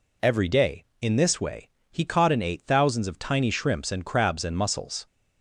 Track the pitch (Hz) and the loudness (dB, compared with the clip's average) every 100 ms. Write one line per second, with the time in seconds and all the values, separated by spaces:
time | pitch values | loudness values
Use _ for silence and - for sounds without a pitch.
0 | _ _ 117 113 90 127 104 - _ _ | _ _ 0 2 2 2 2 -2 _ _
1 | 117 113 175 - 87 55 - _ _ - | 0 2 2 0 -4 -6 -18 _ _ -6
2 | 165 175 170 135 87 85 - 135 143 120 | -2 2 4 2 0 -4 0 2 2 0
3 | 95 82 - 135 127 - 147 82 - 92 | -4 -6 -4 0 0 0 -2 -2 -4 -8
4 | 87 123 104 82 87 85 104 - - - | -2 0 0 0 -4 -2 -2 -4 -8 -12
5 | - _ _ _ | -14 _ _ _